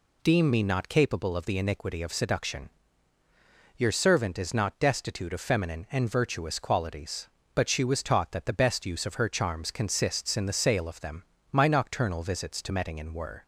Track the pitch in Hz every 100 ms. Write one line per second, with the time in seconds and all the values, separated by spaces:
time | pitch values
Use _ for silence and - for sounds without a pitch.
0 | _ _ - 170 160 117 98 92 - 156
1 | 151 92 98 87 85 95 98 98 101 87
2 | 82 - 113 98 - 73 65 _ _ _
3 | _ _ _ _ _ _ _ _ 120 -
4 | 190 170 104 87 90 117 101 _ 147 123
5 | - - 85 90 - 120 87 80 - 135
6 | 120 127 120 - 82 - - 98 80 76
7 | - - - _ _ - 123 - 127 135
8 | - 110 85 90 - 107 127 - 98 82
9 | 104 - 110 - 92 80 80 - 98 -
10 | 101 - - - 98 - - 101 82 -
11 | 78 80 _ _ _ 139 151 147 120 -
12 | 117 85 85 90 80 - - 95 85 78
13 | 78 80 78 67